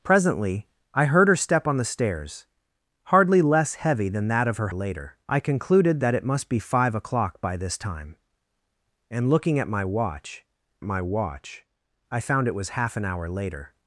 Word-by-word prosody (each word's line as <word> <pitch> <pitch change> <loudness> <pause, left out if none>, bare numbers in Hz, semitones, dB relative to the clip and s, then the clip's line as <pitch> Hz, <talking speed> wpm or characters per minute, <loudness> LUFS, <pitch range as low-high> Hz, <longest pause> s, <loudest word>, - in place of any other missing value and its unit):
Presently 110 - +2 0.3
I 140 +2 +4
heard 180 +7 +6
her 195 - +7
step 160 -2 +1
on 145 -2 +1
the 125 - -1
stairs, 95 - -4 0.6
hardly 185 0 +6
less 155 -2 +3
heavy 115 -12 -1
than 105 +2 -3
that 115 +2 +2
of 115 -3 -1
her 105 -2 -3
later. 90 -7 -8
I 140 0 +1
concluded 160 +3 +3
that 120 -1 +2
it 120 - -2
must 135 +1 -2
be 120 - 0
five 125 +3 +1
o'clock 110 -3 -3
by 90 -2 -4
this 90 0 -4
time; 80 -7 -10 0.9
and 120 +3 -2
looking 160 -1 +2
at 130 - -2
my 100 -1 -3
watch 95 -6 -5 0.4
my 95 -1 -4
watch, 90 -6 -6 0.4
I 120 - -3
found 135 +1 0
it 120 - -1
was 100 -2 -6
half 115 -2 -3
an 105 - -4
hour 90 -3 -5
later. 90 -7 -8
115 Hz, 180 wpm, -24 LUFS, 95-140 Hz, 0.9 s, her